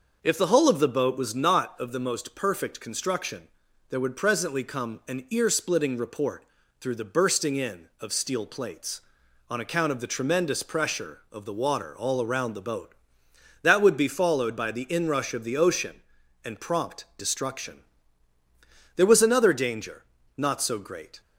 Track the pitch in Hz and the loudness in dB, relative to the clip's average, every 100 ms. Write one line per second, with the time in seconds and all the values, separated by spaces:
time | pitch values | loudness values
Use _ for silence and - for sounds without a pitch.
0 | _ _ 156 160 170 240 320 160 143 131 | _ _ 0 2 6 8 8 6 4 4
1 | 127 131 117 120 156 180 120 - 123 127 | 2 0 -4 2 4 4 2 -8 -6 -4
2 | 127 117 - - 196 180 123 - 120 110 | -4 -4 -8 -2 -2 0 -4 -8 -10 -6
3 | 185 180 - 98 80 _ _ _ _ 131 | -2 -2 -4 -10 -16 _ _ _ _ -2
4 | 127 131 202 190 170 135 120 139 117 110 | -2 0 0 2 0 -4 -4 -6 -6 -8
5 | - 131 - 233 226 - - 170 147 120 | -8 -10 -4 0 2 0 0 2 2 -2
6 | 117 - 139 87 _ _ _ _ 127 113 | -4 -2 -2 -2 _ _ _ _ -6 -6
7 | 107 160 185 - 156 139 123 90 80 _ | -2 0 2 2 0 -2 -4 -8 -18 _
8 | 107 - - 123 101 - 117 82 - - | -6 -4 -2 -4 -4 -8 -8 -8 -10 -10
9 | _ _ _ _ _ 120 113 170 156 127 | _ _ _ _ _ -6 -2 0 2 0
10 | 117 - 135 180 165 120 - - 151 - | -4 -4 0 2 2 -2 -2 -2 -2 -2
11 | 85 73 _ 107 101 104 139 131 80 - | -8 -14 _ -12 -8 -2 0 0 -4 -4
12 | 123 131 113 127 123 104 104 107 85 _ | -2 0 0 0 -2 -4 -6 -6 -8 _
13 | _ _ _ _ - _ 160 202 202 143 | _ _ _ _ -20 _ 4 6 6 4
14 | 139 - 175 147 117 113 113 110 131 170 | -2 0 0 2 -2 -4 -6 -6 -4 -2
15 | 165 139 123 120 113 135 175 - 95 - | 0 -2 -4 -6 -4 2 4 2 -6 -12
16 | _ _ _ _ 123 104 - 170 107 - | _ _ _ _ -12 -12 -4 -2 -2 -10
17 | - - 101 - 131 131 - 73 _ _ | -18 -10 -6 -4 -6 -6 -14 -16 _ _
18 | _ _ _ _ _ _ _ - - - | _ _ _ _ _ _ _ -20 -10 2
19 | 190 220 220 247 220 131 123 110 95 73 | 4 6 4 6 4 4 -2 -4 -10 -16
20 | _ _ _ - 139 131 - 117 - 87 | _ _ _ -4 -4 -2 -2 -4 -6 -14
21 | 78 - _ | -14 -20 _